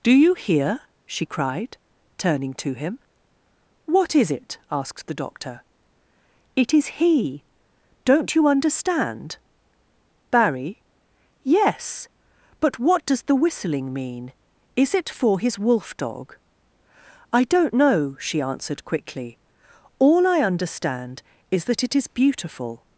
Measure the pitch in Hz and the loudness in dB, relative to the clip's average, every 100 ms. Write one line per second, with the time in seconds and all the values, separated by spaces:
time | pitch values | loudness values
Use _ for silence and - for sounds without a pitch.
0 | 233 262 330 370 - 151 139 240 _ _ | 6 6 6 2 0 0 2 -4 _ _
1 | _ - 170 - 135 135 240 - _ _ | _ -8 -6 -4 -4 -4 -10 -14 _ _
2 | _ - 185 143 135 127 147 123 156 240 | _ -4 -2 -2 -4 -6 -8 -6 -8 -10
3 | _ _ _ _ _ _ _ _ - 359 | _ _ _ _ _ _ _ _ 0 0
4 | 359 311 175 139 - - _ 151 - - | 2 2 2 -2 -8 -18 _ -6 -6 -12
5 | - 147 139 - 135 120 _ _ _ _ | -12 -8 -8 -10 -14 -14 _ _ _ _
6 | _ _ _ _ _ - 247 311 - - | _ _ _ _ _ -2 2 2 2 0
7 | 339 311 160 139 _ _ _ _ _ _ | 4 4 0 -6 _ _ _ _ _ _
8 | - 294 196 320 302 277 311 - - 339 | 2 2 4 2 4 2 0 -2 -2 -2
9 | 143 113 143 - _ _ _ _ _ _ | -2 -6 -14 -16 _ _ _ _ _ _
10 | _ _ _ 240 208 127 135 220 _ _ | _ _ _ 2 2 0 -8 -12 _ _
11 | _ _ _ _ 262 359 415 - - - | _ _ _ _ 0 4 4 0 -12 -14
12 | - _ _ _ _ _ 285 254 262 359 | -18 _ _ _ _ _ -2 0 2 2
13 | - 269 - 277 330 - 185 143 131 131 | 0 -4 0 2 2 -2 -4 -4 -4 -8
14 | 127 123 123 _ _ _ _ - 269 381 | -8 -10 -14 _ _ _ _ -2 0 0
15 | - - 240 190 240 214 214 233 - - | -4 -2 0 2 -2 -2 0 0 -2 -8
16 | 123 120 127 - _ _ _ _ _ _ | -8 -8 -16 -20 _ _ _ _ _ _
17 | - - _ 247 254 359 320 240 285 190 | -20 -20 _ 0 2 2 2 4 4 4
18 | 143 139 - 156 135 131 - 147 - 160 | 0 -6 -6 -4 -2 -6 -8 -10 -6 -6
19 | - 139 120 - _ _ _ _ _ _ | -6 -12 -12 -14 _ _ _ _ _ _
20 | 277 339 370 349 208 175 180 - 156 127 | 4 6 4 2 2 0 -4 -4 -6 -6
21 | 123 127 _ _ _ 185 - 240 247 277 | -10 -14 _ _ _ -4 -2 -4 0 -2
22 | - - 277 - 160 - 120 117 _ | -4 0 0 0 -10 -10 -10 -10 _